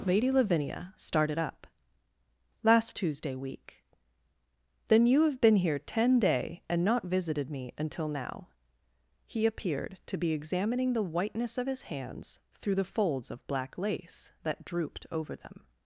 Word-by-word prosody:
Lady 205 +8 +3
Lavinia 190 - +1
started 155 0 +1
up. 165 -4 -4 1.0
"Last 230 0 +6
Tuesday 150 -6 -2
week? 135 +1 -10 1.0
Then 225 +2 +7
you 270 +6 +6
have 295 -5 +1
been 220 -3 +8
here 170 -6 +2
ten 235 - +3
day 175 - +1
and 170 0 +1
not 230 +2 +2
visited 160 -6 -1
me 130 -4 -6
until 155 +1 -3
now!" 145 -4 -6 0.8
He 225 -1 -1
appeared 190 -5 -2
to - - -3
be 170 -2 0
examining 200 +12 0
the 225 -3 +1
whiteness 210 +7 -2
of 250 - -2
his 265 -1 -3
hands 135 -5 -8
through 200 -2 -2
the 195 - +2
folds 175 - -1
of 120 - -10
black 135 -2 -4
lace 185 -2 -5
that 155 -2 -4
drooped 170 -4 -4
over 160 -1 -4
them. 65 - -18
180 Hz, 150 wpm, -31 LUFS, 150-225 Hz, 1.0 s, been